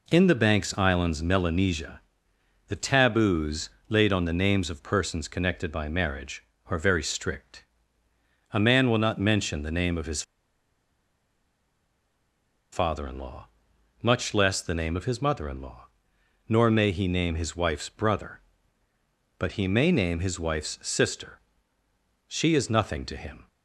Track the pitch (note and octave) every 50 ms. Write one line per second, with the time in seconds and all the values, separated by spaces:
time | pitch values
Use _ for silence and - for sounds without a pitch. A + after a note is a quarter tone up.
0 | _ - D#3 E3+ G3 F3+ D#3+ A#2 A2+ G#2+ G#2+ G2+ - - - - F#2+ F#2+ F#2 F2
1 | F2 E2+ D#2+ D2 E2 E2+ F#2+ F#2+ F2+ E2+ D#2+ F2+ G2 F#2+ E2+ D2+ E2 - - -
2 | _ _ _ _ _ _ _ _ _ _ _ _ _ _ G#2 - - - C#3 C3+
3 | C3 B2 G#2+ A2+ A2 G2+ F2+ D#2+ D#2 D2+ D#2 D#2 - - _ _ _ _ A2 A2
4 | G#2+ G2+ G2 F#2 F2 E2 E2 F2 F#2+ G2+ G2+ G2 F2+ D#2+ E2+ - - - G#2+ G2+
5 | F2+ - - E2 D2+ - - G2+ F2+ F#2 E2+ - - E2 D#2 D#2+ D2+ D2+ D#2 F#2
6 | F2 D#2 C#2 C2+ - - - - _ _ _ _ _ - F#2 E2 D#2+ G2 F#2 E2
7 | - - - - - F#2 D2 - _ _ - - _ _ _ _ _ _ _ _
8 | _ _ _ _ _ _ _ _ _ _ - G#2+ G#2 A#2 B2+ C3 C3 B2 A2+ G#2+
9 | A2 A2 G2 - G2 G#2+ G#2+ G2+ - - F2 D2+ D2 D#2 D#2+ F2 F2+ F2 F2 E2
10 | D2+ D#2+ D#2 D2 - _ _ _ _ _ _ _ _ _ _ _ _ _ _ _
11 | _ _ _ _ _ _ _ _ _ _ _ _ _ _ _ _ _ _ _ _
12 | _ _ _ _ _ _ _ _ _ _ _ _ _ _ - - F#2 E2 D2+ C#2
13 | D2 C2 A#1+ C2 C2+ B1+ A#1+ A#1+ - _ _ _ _ _ _ _ _ _ _ _
14 | - A2+ B2 - - - - G#2 G2 F#2+ F#2+ - - - E2+ E2 E2 D#2+ E2+ F2+
15 | - B2+ B2 A2 C#3+ C#3+ C#3+ - D#2 C#2+ C2 C2 C2 B1+ - - - _ _ _
16 | _ _ _ _ _ _ _ _ _ - A2 A2+ A#2 A#2 A2 A2 G#2+ G#2 F2+ E2+
17 | G2 F2+ F2+ F2+ F2 E2+ E2 E2 E2 D#2+ - E2+ E2+ E2 D#2 D2 - - _ -
18 | G#2 A2 G2+ - - - - - _ _ _ _ _ _ _ _ _ _ _ _
19 | _ _ _ _ _ _ _ _ F#2 F2 - - G2 F#2 G2 A#2 C#3+ F3+ F3+ C3
20 | F#2 F2 E2+ E2+ F2+ F#2+ E2+ - E2 D#2+ D#2 D#2 - - - - - - - -
21 | B2+ - - - - - - _ _ _ _ _ _ _ _ _ _ _ _ _
22 | _ _ _ _ _ _ - - - D#3+ E3 C#3+ A2+ - A2 A2 G2 - E2 C#2+
23 | C2 - - - - D#2 - - - _ _ _